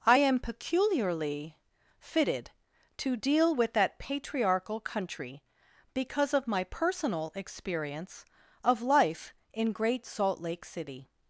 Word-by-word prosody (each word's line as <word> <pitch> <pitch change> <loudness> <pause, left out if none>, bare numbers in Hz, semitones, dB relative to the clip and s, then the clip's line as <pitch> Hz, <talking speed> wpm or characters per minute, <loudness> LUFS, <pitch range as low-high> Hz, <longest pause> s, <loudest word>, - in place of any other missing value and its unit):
I 240 +2 +10
am 265 -1 +5
peculiarly 180 - -1 0.4
fitted 320 -2 0 0.5
to 260 -3 -1
deal 310 +7 +4
with 230 -1 +2
that 200 -4 +3
patriarchal 225 -7 -1
country 150 - -6 0.5
because 285 +2 0
of 270 -3 +2
my 190 -4 +1
personal 295 - -2
experience 170 -4 -6 0.4
of 245 -1 +4
life 255 - +3 0.2
in 225 0 0
Great 230 +3 0
Salt 195 -4 -1
Lake 170 0 -6
City. 140 -6 -10
225 Hz, 115 wpm, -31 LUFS, 170-275 Hz, 0.5 s, I